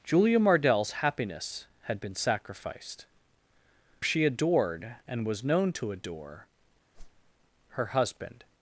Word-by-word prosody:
Julia 215 +9 +5
Mardell's 145 - +5
happiness 130 - -3
had 115 -3 -5
been 100 -1 -10
sacrificed, - - -4 1.0
she 160 -1 +2
adored, 120 - +1
and 115 -3 -5
was 110 +1 -3
known 175 +6 +2
to 115 -9 -5
adore, 80 -6 -11 1.2
her - - -4
husband. - - -2
125 Hz, 105 wpm, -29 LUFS, 100-160 Hz, 1.2 s, Julia